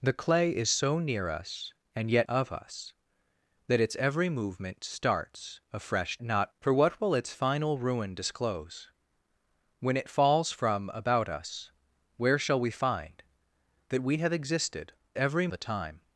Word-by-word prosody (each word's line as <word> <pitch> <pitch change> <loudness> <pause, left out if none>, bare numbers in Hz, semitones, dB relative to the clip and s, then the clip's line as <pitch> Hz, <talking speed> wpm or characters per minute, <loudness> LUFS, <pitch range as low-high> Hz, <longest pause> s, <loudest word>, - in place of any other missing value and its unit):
The 135 +1 +3
clay 170 +1 +3
is 115 -9 +2
so 140 +3 +3
near 120 - -1
us, - - -7 0.2
and 110 0 -3
yet 120 0 +5
of 130 +1 0
us, - - -10 0.7
that 120 -2 +4
its 110 - +1
every 155 +7 +2
movement 100 - -6
starts - - -3
a - - -6
fresh - - -2
not. 110 -4 0
For 135 - +2
what 150 +9 +4
will 210 -3 +2
its 120 - -1
final 145 +2 0
ruin 120 -6 -2
disclose? - - -5 0.9
When 130 +1 +1
it 135 - -3
falls 150 +3 +5
from 100 -4 -1
about 115 0 +1
us, - - -8 0.5
where 130 +4 +4
shall 140 -1 +2
we 120 -1 0
find 110 - -3 0.7
that 130 0 0
we 140 +4 +2
have 170 +1 0
existed 165 0 -2 0.2
every 155 +7 +2
the 175 - -4
time? 90 -8 -6
130 Hz, 155 wpm, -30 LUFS, 110-150 Hz, 0.9 s, yet